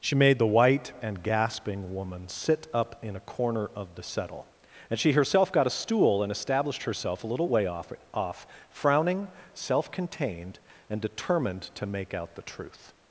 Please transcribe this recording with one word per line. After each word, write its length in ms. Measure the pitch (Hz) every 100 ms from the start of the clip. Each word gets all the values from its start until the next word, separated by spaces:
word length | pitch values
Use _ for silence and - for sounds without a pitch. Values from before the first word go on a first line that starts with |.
She 140 | -
made 240 | 139 139 131
the 80 | 113
white 460 | 110 127 135 - -
and 180 | 110 95
gasping 720 | 101 110 110 - - 101 92
woman 340 | 95 92 90 90
sit 400 | - - 156 -
up 240 | 120 113 -
in 120 | 110
a 40 | 92
corner 480 | - - 120 113 104
of 180 | - 95
the 80 | 87
settle, 460 | - - 90 78 - _ _ - -
and 100 | 113
she 120 | 156
herself 400 | 139 135 196 190
got 160 | 143 127
a 80 |
stool 480 | - - 226 143 101
and 80 | 104
established 520 | 101 - 135 147 -
herself 400 | - 104 101 90
a 40 | 110
little 200 | 127 175
way 200 | 117 95
off 260 | 85 87 - -
off, 360 | 113 92 - - - -
frowning, 560 | - 147 147 165 185 196 - -
self 380 | - - 131 -
contained, 680 | - 175 - 135 85 87 - _ - _
and 120 | 107
determined 600 | 107 - - 175 117 92 -
to 100 | -
make 300 | 101 101 95
out 180 | 90 85
the 80 | -
truth. 520 | - - 90 - - _ _